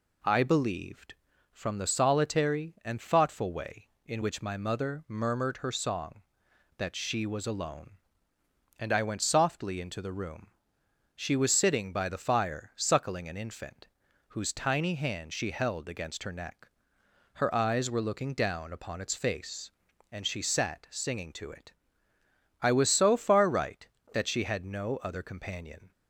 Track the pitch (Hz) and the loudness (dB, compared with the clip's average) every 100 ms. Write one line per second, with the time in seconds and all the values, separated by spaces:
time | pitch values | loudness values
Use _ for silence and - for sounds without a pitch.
0 | _ _ 104 107 127 160 120 87 90 - | _ _ 2 4 4 4 2 -2 -8 -14
1 | - - _ _ _ - 110 104 92 - | -20 -20 _ _ _ -6 -4 -2 -2 2
2 | 131 143 151 156 147 147 160 - 110 117 | 4 4 4 2 2 -2 -6 -10 -8 -8
3 | - 165 151 - 98 82 76 - _ _ | 2 4 4 0 -4 -4 -8 -12 _ _
4 | - 113 107 - 104 101 104 113 139 147 | -8 -2 -2 -2 -4 -2 -2 0 -2 -6
5 | - 107 117 120 131 127 131 - - 95 | -8 -2 0 0 -2 -2 -6 -2 -2 -2
6 | 76 104 _ _ _ _ _ - 95 - | -6 -12 _ _ _ _ _ -6 -6 -4
7 | - 113 107 104 107 104 80 73 - 98 | -4 -2 -2 -2 -4 -4 -4 -8 -16 -20
8 | _ _ _ _ _ _ _ _ 110 107 | _ _ _ _ _ _ _ _ 0 0
9 | 110 104 - 156 170 - 101 92 87 104 | 0 -2 4 6 6 2 -4 -4 -6 -6
10 | 95 95 90 80 - _ _ _ _ _ | -6 -4 -6 -8 -18 _ _ _ _ _
11 | _ - - 135 131 - 196 135 95 92 | _ -8 0 4 6 6 4 2 0 -2
12 | 92 92 - 120 95 76 - - - 156 | -2 -2 2 2 2 -4 -12 -4 2 2
13 | - 92 82 90 110 - 71 _ - _ | 2 -8 -8 -8 -8 -10 -14 _ -20 _
14 | _ _ _ 113 98 - 135 139 175 156 | _ _ _ -4 -4 -2 0 0 0 -2
15 | 143 85 80 - 110 - 127 87 78 85 | -2 -4 -8 -4 -4 0 -2 -2 -8 -8
16 | 82 - 104 90 85 _ - _ _ _ | -8 -6 -8 -8 -10 _ -20 _ _ _
17 | _ _ _ - 139 117 113 120 123 117 | _ _ _ -2 0 4 2 2 0 0
18 | 107 104 135 131 107 85 80 87 - 87 | -2 -2 -6 0 0 0 -8 -10 -10 -10
19 | 95 - 123 80 - - - _ _ _ | -6 -2 -2 -2 -8 -12 -14 _ _ _
20 | _ 107 98 107 - - 101 - - - | _ -8 -6 -4 0 0 0 -4 -12 -6
21 | - 120 85 - 73 - - _ _ _ | -4 -4 -8 -10 -10 -12 -18 _ _ _
22 | _ _ _ _ _ _ 120 127 135 - | _ _ _ _ _ _ 4 6 4 6
23 | 196 233 - 202 196 107 69 - - _ | 6 4 6 6 6 2 -2 -8 -20 _
24 | _ 113 104 120 110 101 95 101 101 135 | _ -2 0 0 0 -4 -4 -4 -4 -4
25 | 92 90 - 92 - 90 82 76 - _ | -4 -6 -8 -10 -8 -8 -10 -16 -20 _